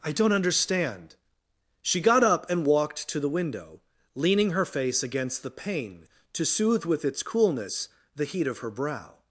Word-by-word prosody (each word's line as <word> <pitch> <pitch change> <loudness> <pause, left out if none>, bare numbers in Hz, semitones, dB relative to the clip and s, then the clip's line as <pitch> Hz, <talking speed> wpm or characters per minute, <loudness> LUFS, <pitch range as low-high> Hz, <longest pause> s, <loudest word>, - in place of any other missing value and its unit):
"I 155 - -3
don't 220 +5 +3
understand." 175 - +1 0.7
She 180 - +1
got 235 +7 +6
up 180 -8 +3
and 175 -3 0
walked 150 +1 +1
to 155 - -2
the 145 0 -1
window, 145 - -5 0.3
leaning 195 +8 +3
her 190 +2 +1
face 130 -4 -1
against 130 0 -4
the - - -8
pane 110 - -7 0.3
to 165 - -2
soothe 220 +3 +2
with 160 -3 -1
its 140 - -2
coolness 215 - 0 0.3
the 150 0 -2
heat 165 +1 -3
of 125 - -4
her 115 - -7
brow. 140 +7 -7
150 Hz, 175 wpm, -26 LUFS, 135-185 Hz, 0.7 s, got